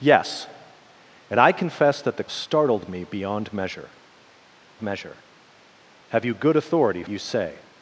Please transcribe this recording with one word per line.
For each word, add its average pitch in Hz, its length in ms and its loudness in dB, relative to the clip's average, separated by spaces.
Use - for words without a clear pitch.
“Yes, 131 440 4
and 104 100 2
I 127 120 8
confess 143 500 0
that - 160 -4
the 104 100 -6
startled 120 640 0
me 90 160 -8
beyond 104 480 -6
measure 92 380 -8
measure. 98 360 -8
Have 113 180 0
you 117 80 -2
good 151 220 2
authority 120 520 0
you 101 120 -6
say? 87 400 -4